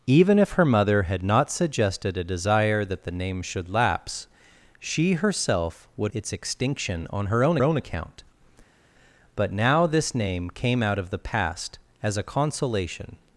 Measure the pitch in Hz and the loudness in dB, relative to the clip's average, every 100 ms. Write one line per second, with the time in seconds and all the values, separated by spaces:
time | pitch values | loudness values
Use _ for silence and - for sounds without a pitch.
0 | - 143 185 208 196 - 160 110 101 104 | 6 6 8 6 4 4 4 4 4 2
1 | 87 92 95 113 147 - 170 131 104 - | 2 -2 2 2 2 -2 -2 0 0 0
2 | 101 90 87 90 98 107 107 107 98 92 | -6 -4 -4 -2 2 2 4 0 -2 -6
3 | - 90 92 92 90 98 85 104 117 85 | -6 -4 -4 -4 -6 -8 -2 0 2 0
4 | - - - _ - _ _ _ - - | -6 -12 -14 _ -20 _ _ _ -6 0
5 | 175 170 208 175 - 98 82 - - - | 0 2 0 0 0 0 0 -6 -18 -4
6 | 104 110 - 95 - - 127 143 - 85 | -4 -4 -6 -8 -8 -4 -4 -2 -4 -6
7 | 78 101 98 113 139 165 135 156 - 85 | -4 -4 0 2 2 2 2 0 -4 -8
8 | - - - _ _ - - _ _ _ | -8 -16 -20 _ _ -20 -20 _ _ _
9 | _ _ _ - 101 98 117 151 170 156 | _ _ _ -4 -2 0 2 4 4 2
10 | - 123 101 90 87 - 123 123 107 101 | 0 -2 -2 -2 -4 -2 0 2 0 0
11 | 90 95 - 113 85 80 - - _ _ | -4 -8 -4 -2 -2 -4 -12 -14 _ _
12 | 107 101 - 143 151 - 135 107 87 - | -4 -4 -4 -2 -2 -2 -2 -2 -2 -8
13 | - 98 _ | -14 -16 _